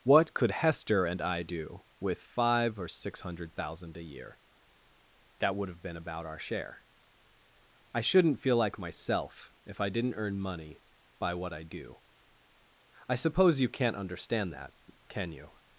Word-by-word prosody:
What 155 +5 +8
could - - +3
Hester 110 - +3
and 90 +1 -2
I 85 -1 0
do 80 -2 -7 0.2
with - - -1
five 120 -2 +2
or 90 - -5
six - - -5
hundred 85 -1 -9
thousand 80 -1 -7
a - - -9
year? 75 -5 -13 1.0
That 100 - +2
would 100 -1 -3
have 85 -1 -14
been 85 -3 -7
about 85 0 -7
our 80 -1 -9
share. - - -6 1.1
I 120 - +2
shouldn't 165 +5 +6
feel 130 -2 +4
like 110 -4 +2
myself, - - -3
if - - -13
I 100 -1 +1
didn't 120 +4 0
earn 100 -2 -3
money 85 -5 -7 0.4
by 90 - -1
what 90 0 -5
I 80 0 -8
do. 80 - -12 1.1
I 125 - +3
suppose 160 +3 +5
you 125 - +5
can't 120 -3 0
understand 95 0 -3
that, 65 - -12 0.4
can 85 -3 -4
you?" - - -15
95 Hz, 165 wpm, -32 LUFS, 85-120 Hz, 1.1 s, What